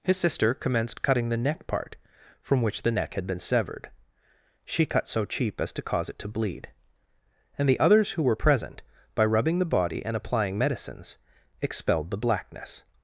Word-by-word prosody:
His 185 0 +4
sister 155 -10 +4
commenced 120 -3 -2
cutting 125 -4 +2
the 115 - 0
neck 140 +7 -2
part, - - -4 0.5
from 135 -2 +1
which 110 -2 -1
the 115 - +1
neck 115 - -2
had 95 -1 -5
been 95 -2 -3
severed. 90 - 0 0.8
She - - +1
cut - - -1
so - - 0
cheap - - -3
as - - -1
to - - -5
cause - - -2
it - - -9
to 105 - -6
bleed; 105 -4 -5 0.9
and 140 -1 +1
the 130 - +4
others 210 0 +6
who 170 -5 -2
were 125 -6 +3
present, 145 -2 +1 0.3
by 110 - +4
rubbing 110 +11 +2
the 185 - +2
body 90 - 0
and 115 0 -3
applying 105 -2 -1
medicines, - - -2 0.4
expelled 80 +2 0
the 100 - -3
blackness. 115 -4 -3
115 Hz, 185 wpm, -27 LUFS, 105-140 Hz, 0.9 s, others